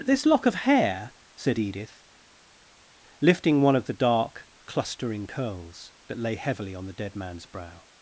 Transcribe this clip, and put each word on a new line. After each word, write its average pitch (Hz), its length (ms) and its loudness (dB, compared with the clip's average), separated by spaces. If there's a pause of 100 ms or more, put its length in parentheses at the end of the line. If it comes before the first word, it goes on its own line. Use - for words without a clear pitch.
"This 262 220 2
lock 311 220 6
of 185 180 0
hair," 120 460 2 (240)
said 117 240 0
Edith, 101 420 -6 (1200)
lifting 156 400 4
one 139 160 6
of 123 80 0
the - 80 -8
dark, 117 560 0 (160)
clustering 110 640 -6
curls, 92 680 -10 (160)
that 117 80 -8
lay 117 200 -4
heavily 104 380 -6
on 92 120 -10
the 95 100 -12
dead 101 180 -8
man's 90 300 -10
brow. 85 380 -16 (200)